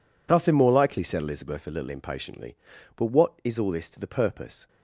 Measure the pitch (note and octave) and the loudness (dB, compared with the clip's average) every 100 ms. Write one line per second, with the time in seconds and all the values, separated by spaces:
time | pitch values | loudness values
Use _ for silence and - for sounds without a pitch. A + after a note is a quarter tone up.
0 | _ _ - E3+ F3 D3 B2+ C3 C#3 - | _ _ 2 2 4 4 6 6 2 0
1 | F2+ F2 D2+ D2 C#2 D2 - D#2 C2 C#2 | -4 -4 -4 -8 -8 -10 -8 -8 -8 -10
2 | - C#2 - - A#1 - _ - - - | -10 -10 -10 -12 -16 -18 _ -20 -20 -6
3 | A#2 C3+ E3+ _ A#2+ A2+ G2+ E2 - - | 2 4 2 _ -6 -2 -2 -2 -6 -12
4 | G2 - G#2+ - A#1 - - _ | -8 -2 -2 -2 -16 -16 -20 _